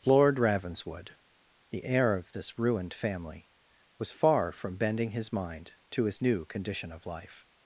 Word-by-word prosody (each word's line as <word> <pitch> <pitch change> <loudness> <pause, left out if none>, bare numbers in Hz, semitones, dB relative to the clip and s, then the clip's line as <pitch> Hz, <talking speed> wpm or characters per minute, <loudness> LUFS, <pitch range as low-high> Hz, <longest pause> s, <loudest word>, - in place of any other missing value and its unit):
Lord 135 +1 +7
Ravenswood, 100 -7 0 0.6
the - - -8
heir 130 -5 +4
of 90 - -12
this - - -2
ruined 115 -7 0
family, 90 -8 -6 0.5
was - - 0
far 155 -2 +4
from 90 - -8
bending 110 +3 0
his 110 0 -3
mind 85 -2 -6 0.2
to 120 - +1
his 105 +3 0
new 120 -9 +2
condition 100 -1 -6
of 80 - -16
life. - - -12
110 Hz, 155 wpm, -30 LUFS, 90-120 Hz, 0.6 s, Lord